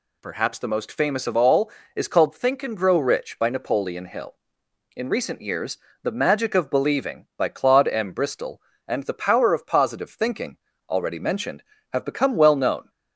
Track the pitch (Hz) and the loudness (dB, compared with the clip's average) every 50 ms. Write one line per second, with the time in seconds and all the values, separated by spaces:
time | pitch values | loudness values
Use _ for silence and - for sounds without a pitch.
0 | _ _ _ _ _ 87 82 104 110 120 - - - 110 107 110 107 - - - | _ _ _ _ _ -14 -4 -2 -2 -2 -2 -6 -4 -4 -4 -4 -4 -8 -4 -2
1 | 151 147 139 131 - 120 107 117 120 127 147 185 220 - - - - _ _ - | -2 -2 -2 -4 -4 0 2 4 4 6 4 4 2 -2 -10 -20 -20 _ _ -6
2 | 135 - - 175 160 147 - _ - 247 269 262 277 247 220 175 185 190 180 165 | -6 2 4 4 4 4 0 _ -2 -2 -2 -2 -8 -10 -6 0 2 2 2 2
3 | 135 127 110 - - - - _ 113 120 127 131 - - 120 104 98 92 87 90 | 4 2 2 0 0 -8 -4 _ -2 -2 -2 -4 -2 0 0 0 0 -2 -6 -8
4 | 92 90 - 95 67 - _ _ _ _ _ _ _ _ _ _ _ _ _ 123 | -10 -10 -10 -10 -10 -10 _ _ _ _ _ _ _ _ _ _ _ _ _ -10
5 | 127 127 185 254 - - 156 110 104 104 90 82 95 107 - _ _ _ _ _ | -4 -4 -2 -4 -4 -6 -10 -10 -6 -6 -6 -6 -6 -8 -10 _ _ _ _ _
6 | _ 123 110 120 135 160 208 208 226 220 - 190 151 135 143 139 139 147 147 139 | _ -6 -2 0 2 2 2 2 0 0 0 -2 0 2 0 0 2 2 0 -2
7 | 98 82 69 64 - _ _ - 98 87 _ - - 131 131 139 139 113 - 110 | -4 -6 -10 -12 -18 _ _ -4 -4 -4 _ 0 4 6 6 6 6 4 0 -2
8 | 107 95 90 107 135 139 - - 80 69 73 _ _ _ _ _ _ - 123 139 | -2 -4 -2 -4 -4 -4 -4 -8 -10 -10 -10 _ _ _ _ _ _ -6 -6 -4
9 | 135 - - - - 196 220 254 254 214 170 147 - - - 147 139 120 - 90 | -4 -6 -8 -4 0 0 2 4 4 2 2 0 -2 0 2 2 2 2 -2 -8
10 | 90 - - _ 214 247 233 - 90 73 69 _ _ _ _ _ _ _ 87 95 | -10 -10 -4 _ -2 -2 -2 -6 -8 -10 -10 _ _ _ _ _ _ _ -2 -2
11 | 87 82 85 80 87 139 190 202 - - 73 69 _ _ _ _ _ _ - 127 | -2 -2 -4 -4 -4 -4 -4 -4 -6 -8 -10 -12 _ _ _ _ _ _ -6 -4
12 | - - - - 247 277 247 170 151 151 151 139 131 117 - - - _ _ _ | -4 -4 -2 0 0 0 4 6 6 6 6 4 0 0 -2 -2 -8 _ _ _
13 | _ _ _ | _ _ _